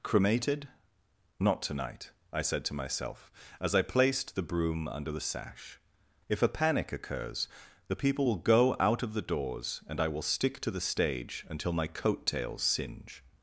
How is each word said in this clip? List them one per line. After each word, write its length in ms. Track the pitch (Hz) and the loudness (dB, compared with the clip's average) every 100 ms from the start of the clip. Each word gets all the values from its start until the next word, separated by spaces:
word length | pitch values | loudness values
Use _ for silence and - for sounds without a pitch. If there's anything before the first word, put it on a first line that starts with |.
"Cremated? 640 | - 104 98 120 143 147 143 - _ _ _ _ _ _ | 4 4 6 4 0 -2 -6 -18 _ _ _ _ _ _
Not 220 | 101 - | 2 2
tonight!" 480 | - 71 62 - - _ _ | -2 -4 -6 -8 -16 _ _
I 80 | 80 | -4
said 240 | 78 76 | 0 -2
to 80 | - | -2
myself, 580 | 71 67 - 62 55 - - - - | -6 -4 -4 -4 -8 -18 -20 -20 -4
as 160 | 87 | 2
I 80 | 95 | 2
placed 520 | 92 127 131 131 - | 4 4 4 2 -4
the 60 | - | -4
broom 460 | 82 87 82 80 78 | -2 0 2 0 -4
under 240 | 67 71 | -4 -4
the 100 | 76 | -4
sash. 580 | - 64 - - - - _ _ _ _ - | -4 -6 -8 -14 -18 -18 _ _ _ _ -4
"If 140 | 107 | 0
a 60 | 117 | 2
panic 440 | - 160 139 - | 2 2 2 -2
occurs, 560 | 69 - 65 58 58 - - - _ - | -8 -6 -6 -6 -6 -8 -10 -20 _ -6
the 80 | |
people 300 | 98 139 139 | -2 0 2
will 140 | 135 98 | 2 2
go 400 | - 113 127 - | 6 8 6 4
out 240 | 98 117 | 2 2
of 100 | 117 | 0
the 80 | 107 | -4
doors 600 | - 80 67 60 58 - - | -2 -2 -2 -4 -8 -10 -6
and 120 | 78 | 0
I 80 | 80 | 0
will 140 | 76 | 0
stick 400 | - - 131 - | -2 0 0 0
to 100 | - | -4
the 80 | 92 | -4
stage 680 | - - 80 65 60 - - | -2 2 2 0 -6 -10 -8
until 240 | 78 90 | -2 0
my 140 | 85 80 | 0 -2
coat 380 | - 110 73 | 0 0 2
tails 380 | - 69 58 55 | -2 -2 -4 -2
singe. 600 | - - 64 57 - - - _ | -2 -2 -4 -8 -12 -16 -20 _